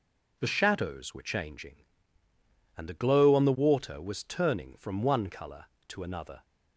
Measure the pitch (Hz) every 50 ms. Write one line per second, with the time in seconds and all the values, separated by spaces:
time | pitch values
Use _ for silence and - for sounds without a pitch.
0 | _ _ _ _ _ _ _ _ - - - - 196 208 208 - 104 80 67 67
1 | - - - - - - - 104 80 76 73 67 - 71 71 _ _ _ _ _
2 | _ _ _ _ _ _ _ _ _ _ _ _ _ _ _ - 80 80 87 -
3 | - 127 139 143 143 143 139 139 139 139 131 131 143 151 147 127 - - 73 71
4 | 85 98 101 - - - - - 180 165 123 87 67 65 - - - 107 95 101
5 | 110 135 139 120 101 87 - - 82 73 73 73 - _ _ _ _ - - 98
6 | 90 87 90 87 78 - 69 - _ _ _ _ _ _ _